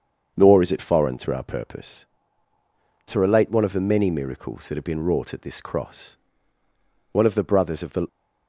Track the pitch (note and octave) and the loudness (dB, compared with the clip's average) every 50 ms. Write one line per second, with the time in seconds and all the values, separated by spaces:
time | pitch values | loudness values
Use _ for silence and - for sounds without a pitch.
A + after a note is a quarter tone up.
0 | _ _ _ _ _ _ _ - F#2+ G2 G2+ F#2+ F2+ F2 F#2 - - - F2 D#2+ | _ _ _ _ _ _ _ 6 8 8 8 8 6 2 -2 -4 -2 0 2 2
1 | D2+ C2+ B1+ - - - C2+ C2 B1+ - - B1 A1 _ - - - - - - | 2 0 -4 -6 -6 -6 -6 -6 -8 -8 -8 -10 -8 _ -14 -16 -16 -16 -18 -20
2 | - _ _ _ _ _ _ _ _ _ _ _ _ _ _ _ _ _ _ _ | -20 _ _ _ _ _ _ _ _ _ _ _ _ _ _ _ _ _ _ _
3 | _ - - A2 F#2+ G2 G#2+ A2 G#2+ - G2+ A2+ G#2 F#2+ F#2+ F#2+ F#2+ G2+ G#2+ G#2 | _ -6 -2 0 2 4 4 2 2 2 0 0 0 0 -2 -2 0 0 0 2
4 | G#2 F#2 E2 D2 C2+ C2 B1+ _ - C2+ G#1+ - - - D2+ D2 C#2+ E2 D#2+ D#2 | 2 0 -2 -2 -4 -6 -10 _ -12 -12 -12 -12 -10 -8 -8 -8 -6 -6 -6 -4
5 | D#2+ F2 E2+ C#2 A1+ - - - _ - - - _ - - C#2+ - - - - | -2 -2 -2 -2 -2 -6 -12 -12 _ -12 -12 -12 _ -6 -6 -6 -6 -8 -14 -18
6 | - - - _ _ _ _ _ _ _ _ _ _ _ _ _ _ _ _ _ | -18 -18 -20 _ _ _ _ _ _ _ _ _ _ _ _ _ _ _ _ _
7 | _ _ _ G#2 A2 A2+ G2+ G#2+ F#2 - G2+ F#2+ F#2 D#2 D#2+ D2+ F2+ - - F#2 | _ _ _ 2 2 2 2 0 0 2 2 2 2 0 -4 -8 -8 -8 -6 -6
8 | F2 - _ _ _ _ _ _ _ | -6 -6 _ _ _ _ _ _ _